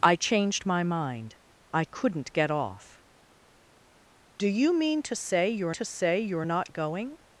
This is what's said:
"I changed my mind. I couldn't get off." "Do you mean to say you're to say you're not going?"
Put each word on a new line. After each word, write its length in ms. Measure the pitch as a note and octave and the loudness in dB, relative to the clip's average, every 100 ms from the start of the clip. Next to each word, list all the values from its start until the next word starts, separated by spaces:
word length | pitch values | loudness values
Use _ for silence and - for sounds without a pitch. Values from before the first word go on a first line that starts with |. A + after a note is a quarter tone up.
"I 120 | E3 | 6
changed 500 | F3 - G#3+ G3+ - | 4 4 2 2 0
my 160 | G3 F3 | -2 0
mind. 540 | F3 E3+ C#3+ A#2+ A2+ - _ _ _ | 0 -2 -2 -6 -10 -16 _ _ _
I 140 | D#3 | -2
couldn't 480 | D#3+ - B3+ E3 C3 | -2 0 -2 -2 -2
get 160 | - D3+ | 0 0
off." 540 | D3+ A2+ G2 - - - - - - - - - _ _ _ _ - - - | 0 -2 -8 -18 -20 -20 -20 -20 -20 -20 -20 -20 _ _ _ _ -20 -20 -2
"Do 80 | G3+ | -2
you 280 | G3+ D4 | 2 2
mean 280 | E4+ D#4 D#4 | 2 2 0
to 120 | - | -2
say 360 | A#3+ - F3+ F#3+ | -8 -2 0 2
you're 240 | A3 E3+ | 0 -4
to 120 | E3 | -4
say 380 | - - F3 F#3 | -8 -2 0 2
you're 240 | A3 E3+ | 0 -2
not 260 | D#3+ E3+ - | -2 -2 -4
going?" 460 | - D#3 F3 B3 D#4 _ _ | -4 -4 -4 -8 -12 _ _